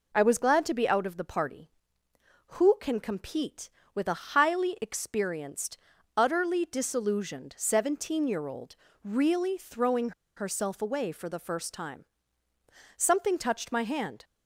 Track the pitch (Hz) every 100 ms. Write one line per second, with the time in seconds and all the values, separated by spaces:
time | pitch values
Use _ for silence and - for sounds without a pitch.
0 | _ - 208 233 247 302 320 247 233 202
1 | 190 175 170 185 147 - 156 _ _ _
2 | _ _ _ _ _ - 370 427 - 226
3 | - 196 - 311 269 - - _ _ 202
4 | 190 170 - 285 302 359 370 - 220 -
5 | - 220 196 165 143 - - - _ _
6 | _ - 247 339 349 349 349 262 254 254
7 | 208 208 185 139 139 - - 220 233 294
8 | - 311 294 180 143 131 123 - _ _
9 | 202 220 294 359 370 381 - 226 247 247
10 | 240 - _ - 196 - 202 190 214 285
11 | 214 151 175 175 - 170 - - 160 135
12 | - _ _ _ _ _ _ - - -
13 | - 370 403 359 - 226 - 233 226 302
14 | 165 113 - _